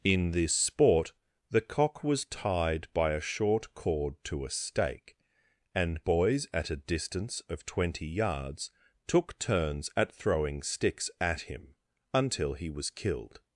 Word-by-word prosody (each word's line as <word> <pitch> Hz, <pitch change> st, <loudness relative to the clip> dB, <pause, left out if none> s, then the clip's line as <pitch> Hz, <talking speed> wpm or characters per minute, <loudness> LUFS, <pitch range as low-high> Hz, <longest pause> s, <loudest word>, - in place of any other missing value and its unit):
In 90 Hz, -3 st, +4 dB
this 85 Hz, -2 st, +3 dB
sport 80 Hz, 0 st, +6 dB, 0.4 s
the 115 Hz, -, +5 dB
cock 150 Hz, +7 st, 0 dB
was 145 Hz, -2 st, +2 dB
tied 85 Hz, -5 st, -1 dB
by 80 Hz, -2 st, +3 dB
a 75 Hz, -, -1 dB
short 110 Hz, +5 st, 0 dB
cord 75 Hz, -2 st, -2 dB
to 70 Hz, -2 st, -5 dB
a 65 Hz, -, -9 dB
stake, -, -, -2 dB, 0.6 s
and 85 Hz, -3 st, 0 dB
boys 135 Hz, +12 st, +3 dB
at 80 Hz, -, -2 dB
a 75 Hz, -, -2 dB
distance 90 Hz, +8 st, -3 dB
of -, -, -8 dB
twenty 85 Hz, -3 st, -2 dB
yards 80 Hz, -7 st, -3 dB, 0.4 s
took -, -, +2 dB
turns 75 Hz, -5 st, 0 dB
at -, -, +3 dB
throwing 75 Hz, -2 st, 0 dB
sticks -, -, 0 dB
at -, -, +1 dB
him -, -, -13 dB, 0.4 s
until 130 Hz, -, +2 dB
he 85 Hz, +3 st, -7 dB
was 75 Hz, -2 st, -3 dB
killed. -, -, -5 dB
85 Hz, 145 wpm, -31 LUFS, 75-105 Hz, 0.6 s, sport